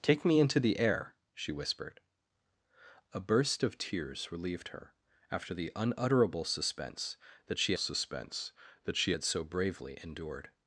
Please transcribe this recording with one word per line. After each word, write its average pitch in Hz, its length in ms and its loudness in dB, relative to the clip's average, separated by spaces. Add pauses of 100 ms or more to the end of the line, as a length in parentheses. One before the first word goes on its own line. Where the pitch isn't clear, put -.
"Take 147 240 4
me 160 140 8
into 143 200 6
the 120 200 4
air!" - 360 2 (180)
she - 180 -6
whispered. 71 480 -6 (1120)
A - 60 -4
burst 110 440 2
of 120 140 -2
tears 73 540 -6
relieved 87 380 -6
her, - 240 -14 (360)
after - 240 -6
the 85 220 -4
unutterable 117 720 2
suspense - 720 -6 (300)
that - 120 -2
she - 180 2
suspense - 760 -6 (320)
that - 120 -2
she - 140 2
had 80 140 0
so 85 200 -2
bravely 85 600 -4
endured. 76 460 -8 (160)